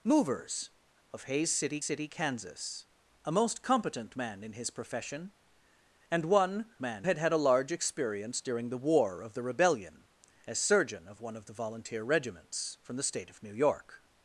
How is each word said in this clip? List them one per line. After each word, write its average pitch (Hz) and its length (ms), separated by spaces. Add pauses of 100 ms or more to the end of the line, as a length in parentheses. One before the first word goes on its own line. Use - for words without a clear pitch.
Movers, 202 680 (420)
of - 120
Hays 151 260
City 147 280
City, 151 280
Kansas, 120 800 (380)
a 151 80
most 220 300
competent 170 560
man 107 260
in 110 100
his 117 160
profession, 143 640 (800)
and 170 140
one 196 400 (160)
man 113 260
had 170 180
had 160 140
a 160 40
large 135 360
experience 110 680
during 120 280
the 123 80
war 123 460
of 113 100
the 123 100
rebellion 123 640 (400)
as 113 100
surgeon 113 520
of 104 120
one 113 140
of 110 120
the 113 60
volunteer 110 520
regiments 123 760
from 127 140
the 135 80
State 98 260
of - 140
New 104 100
York. 120 520 (200)